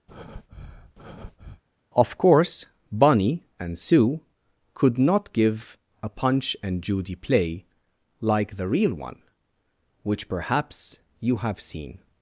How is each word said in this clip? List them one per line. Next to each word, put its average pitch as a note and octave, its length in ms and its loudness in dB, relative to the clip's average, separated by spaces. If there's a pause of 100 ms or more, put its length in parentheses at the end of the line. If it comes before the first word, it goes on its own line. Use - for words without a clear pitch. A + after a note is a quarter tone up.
(1900)
Of - 220 2
course F3 480 4 (260)
Bunny B2+ 520 4 (160)
and F2 180 -6
Sue C#3+ 440 2 (520)
could B2+ 240 2
not F3 360 2
give A2 440 0 (260)
a G#2+ 60 -6
Punch - 540 -2
and F#2 200 -4
Judy F#2+ 320 -4
play F2+ 520 -2 (520)
like G#2+ 380 -2
the F#2 100 -4
real C#3+ 280 0
one, C2+ 260 -12 (800)
which, G#2 240 -4
perhaps, - 760 -4 (200)
you A#2 160 0
have G#2+ 240 -6
seen. - 420 -12 (200)